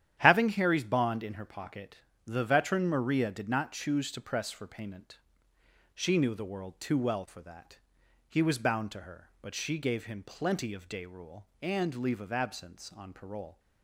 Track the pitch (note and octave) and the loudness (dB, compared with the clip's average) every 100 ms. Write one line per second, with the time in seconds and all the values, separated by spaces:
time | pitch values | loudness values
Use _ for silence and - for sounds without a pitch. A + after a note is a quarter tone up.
0 | _ _ D3+ F3+ A#3 G3+ F#3 D#3+ A2 B2 | _ _ 8 8 4 2 4 2 2 2
1 | A#2 A2+ A2 G#2 G#2 - F2+ G#2 G2+ - | 2 0 -6 -8 -10 -10 -10 -10 -14 -18
2 | _ _ - A#2+ A2+ C#3+ - F#3+ F3+ C#3+ | _ _ -4 -2 4 4 4 0 2 2
3 | A#2+ C#3 A2+ F#2+ G#2 C3 D3+ - - C#3+ | 2 2 2 -2 -2 -2 -2 -6 0 0
4 | C3+ - - A#2+ - - G2 - G#2+ F#2 | 0 -8 -4 -4 -4 -10 -14 -10 -10 -12
5 | - - _ _ _ _ _ _ _ - | -18 -20 _ _ _ _ _ _ _ -4
6 | - F#3 B2+ G#2+ G2 G2 F#2+ - - D3 | 2 4 4 0 -6 -6 -10 -12 0 2
7 | A#2+ G#2 F#2 - F2 E2+ - - _ _ | 2 0 -4 -14 -16 -18 -20 -20 _ _
8 | _ _ _ D#3 D#3+ B2+ A#2 A2+ G#2+ G2+ | _ _ _ 2 2 2 0 0 -4 -8
9 | F2+ E2+ - _ G2+ - - D#3 C3+ A#2 | -14 -16 -20 _ -10 -8 -4 -2 0 -2
10 | A2+ G#2 - - E3 G3 A#2 G2 F2 G2 | -4 -12 -12 -4 -2 -2 -4 -8 -8 -10
11 | F2+ F#2 E2 F#2 - _ D#3+ G3 F3 B2 | -10 -14 -16 -16 -20 _ -6 -2 -2 0
12 | B2+ A2 G2 A#2+ B2 - E2+ F2+ - G#2 | -2 -2 -2 -2 -2 -6 -16 -16 -18 -14
13 | F#2+ F2+ G2 G#2 E2 E2+ _ _ | -16 -14 -10 -10 -10 -16 _ _